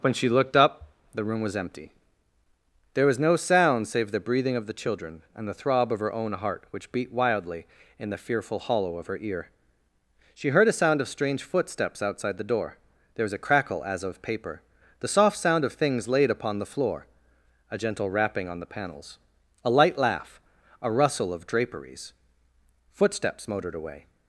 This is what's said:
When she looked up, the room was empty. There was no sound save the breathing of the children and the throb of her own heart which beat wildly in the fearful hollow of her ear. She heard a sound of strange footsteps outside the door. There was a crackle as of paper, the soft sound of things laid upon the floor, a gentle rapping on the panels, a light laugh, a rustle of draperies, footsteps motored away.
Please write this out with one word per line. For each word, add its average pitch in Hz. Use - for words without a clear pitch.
When 131
she 127
looked 127
up, -
the 113
room 110
was 104
empty. 85
There 135
was 135
no 160
sound 160
save 113
the 104
breathing 127
of 113
the 107
children 87
and 110
the 101
throb 123
of 110
her 107
own 110
heart 98
which -
beat 123
wildly 101
in 110
the 101
fearful 110
hollow 95
of 85
her 95
ear. 92
She -
heard 185
a 226
sound 156
of 120
strange 139
footsteps -
outside 101
the 107
door. 104
There 113
was 101
a 101
crackle 113
as 95
of 95
paper, 95
the 127
soft 202
sound 165
of 123
things 127
laid 131
upon 104
the 101
floor, 101
a 110
gentle 104
rapping 104
on 87
the 87
panels, 85
a 120
light 147
laugh, 107
a 120
rustle 120
of 85
draperies, 71
footsteps -
motored 90
away. 78